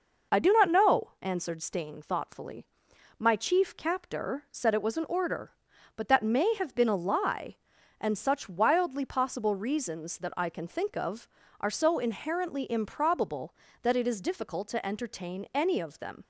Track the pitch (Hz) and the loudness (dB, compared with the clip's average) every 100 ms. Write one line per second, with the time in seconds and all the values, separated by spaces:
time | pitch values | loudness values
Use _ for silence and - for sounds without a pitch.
0 | _ _ _ - 302 440 359 349 415 170 | _ _ _ 2 6 6 6 6 6 4
1 | - _ 190 180 175 165 - 180 151 147 | 0 _ -4 -2 -4 -6 -4 -6 -6 -12
2 | - 175 - - 143 - - _ _ _ | -4 -4 -4 -10 -10 -12 -16 _ _ _
3 | - _ 226 220 - 359 381 - 320 370 | -20 _ 0 0 2 2 2 -2 -4 -4
4 | - 147 - 277 _ - 226 214 220 262 | -6 -6 -4 -6 _ 0 2 2 0 -4
5 | 330 359 359 165 - _ _ _ - - | -2 -2 -2 -4 -8 _ _ _ -18 -10
6 | 214 269 220 240 392 440 320 - 233 196 | 2 2 4 2 2 0 -2 2 2 2
7 | 175 294 415 - - - _ _ _ _ | 0 0 0 -4 -8 -16 _ _ _ _
8 | 214 208 - 285 - 170 226 339 349 262 | -2 0 0 0 -4 2 4 4 2 -4
9 | 269 262 254 254 214 196 220 302 240 160 | -4 -2 -2 0 0 0 -2 -2 -2 -6
10 | 160 - 175 - 175 - 170 - 415 185 | -8 -8 -6 -2 -4 -4 -6 -4 -2 -2
11 | 151 226 - _ _ _ 208 - 320 339 | -4 -6 -14 _ _ _ -4 2 2 2
12 | 233 196 302 349 359 277 262 226 214 - | -2 -4 -4 -2 -2 -4 -2 -2 -4 0
13 | 302 339 190 143 147 _ - _ 233 247 | 0 2 -2 -4 -8 _ -20 _ 0 2
14 | 240 214 180 370 - 170 208 233 196 208 | 0 -2 -4 -4 -6 -6 -4 -4 -4 -4
15 | 233 - 175 185 202 277 339 277 160 - | -8 -8 -8 -8 -4 0 2 0 -2 -8
16 | 92 - | -12 -12